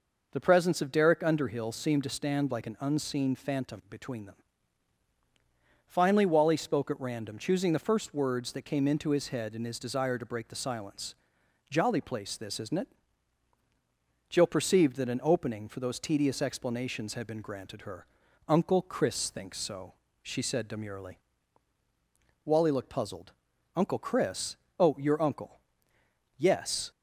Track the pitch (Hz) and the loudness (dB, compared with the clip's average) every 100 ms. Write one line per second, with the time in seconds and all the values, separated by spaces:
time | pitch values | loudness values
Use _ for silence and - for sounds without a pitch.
0 | _ _ _ 139 - 180 175 - 143 156 | _ _ _ -2 6 6 6 0 0 4
1 | 156 165 165 156 123 117 113 - 156 147 | 4 4 2 0 0 -2 -6 -4 0 0
2 | 139 - 147 143 139 120 113 104 139 151 | 0 -6 -4 -2 0 -2 -6 -6 -2 -2
3 | - 147 135 127 - 135 127 104 _ 117 | -2 -2 0 -2 -4 -4 -6 -12 _ -14
4 | - 120 101 - _ _ _ _ _ _ | -10 -10 -12 -18 _ _ _ _ _ _
5 | _ _ _ _ _ _ _ _ _ - | _ _ _ _ _ _ _ _ _ 2
6 | 180 208 196 156 156 160 - 151 - 143 | 4 6 6 6 6 2 0 -2 0 -6
7 | 127 120 107 107 - 185 185 160 - 220 | -6 -6 -8 -8 0 2 2 0 2 0
8 | - 147 135 123 123 139 - 147 139 147 | 0 -2 0 0 -4 -10 -4 0 2 2
9 | 156 143 - 123 110 113 117 113 123 135 | 0 -2 -2 -6 -6 -6 -8 -8 -6 -2
10 | 131 123 117 117 113 - 135 117 98 - | -2 -4 -4 -8 -8 -8 -6 -6 -8 -12
11 | - - _ _ _ _ _ 147 220 175 | -14 -14 _ _ _ _ _ 2 2 0
12 | - 117 101 - 104 - 110 165 269 _ | -4 -8 -8 -10 -8 -8 -4 -4 -4 _
13 | _ _ _ _ _ _ _ _ _ _ | _ _ _ _ _ _ _ _ _ _
14 | _ _ _ 170 170 160 - 190 151 127 | _ _ _ 4 6 4 4 6 6 2
15 | 123 123 143 170 139 107 107 - 127 120 | -4 -2 2 2 2 -8 -10 -6 -6 -6
16 | - 147 143 - 135 - 127 120 127 - | -2 0 0 0 -6 -4 -6 -4 -4 -6
17 | 107 - 110 107 104 101 95 104 - 90 | -8 -8 -8 -10 -10 -14 -14 -16 -14 -14
18 | - _ _ _ - 160 - 185 - - | -16 _ _ _ 2 2 4 2 0 0
19 | 135 - - - 95 - - 98 90 _ | 0 0 -6 -6 -10 -10 -10 -10 -14 _
20 | _ _ - - 120 131 107 107 107 98 | _ _ -8 -4 -2 -2 -4 -8 -8 -10
21 | 92 - _ _ _ _ _ _ _ _ | -12 -18 _ _ _ _ _ _ _ _
22 | _ _ _ _ - 156 165 135 - - | _ _ _ _ 2 4 4 2 -2 -4
23 | 107 87 90 _ _ _ _ - 196 120 | -4 -8 -16 _ _ _ _ -2 0 -2
24 | - 247 117 - - - _ - 175 139 | -2 0 0 -4 -10 -10 _ 4 4 4
25 | 143 151 151 - 92 _ _ _ _ _ | 0 2 2 -2 -12 _ _ _ _ _
26 | _ _ _ _ 165 156 - - - _ | _ _ _ _ 2 2 0 -6 -6 _